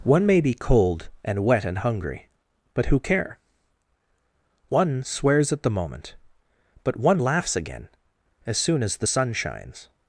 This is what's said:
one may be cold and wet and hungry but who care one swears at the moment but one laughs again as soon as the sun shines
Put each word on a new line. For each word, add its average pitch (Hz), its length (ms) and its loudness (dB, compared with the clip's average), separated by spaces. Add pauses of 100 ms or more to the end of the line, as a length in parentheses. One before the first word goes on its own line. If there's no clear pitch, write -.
one 160 220 4
may 196 160 4
be 139 120 2
cold 92 560 2 (140)
and 98 220 -2
wet 113 180 2
and 92 160 -4
hungry 95 500 -6 (440)
but - 140 -2
who 143 120 4
care - 380 -4 (1300)
one 135 340 0
swears 143 480 2
at 147 100 -4
the 123 80 0
moment 85 460 -6 (680)
but - 140 -2
one 160 220 2
laughs 143 400 0
again 67 320 -8 (560)
as 113 120 -4
soon 156 260 0
as 101 140 -4
the 104 100 -2
sun 120 280 0
shines - 560 -10 (200)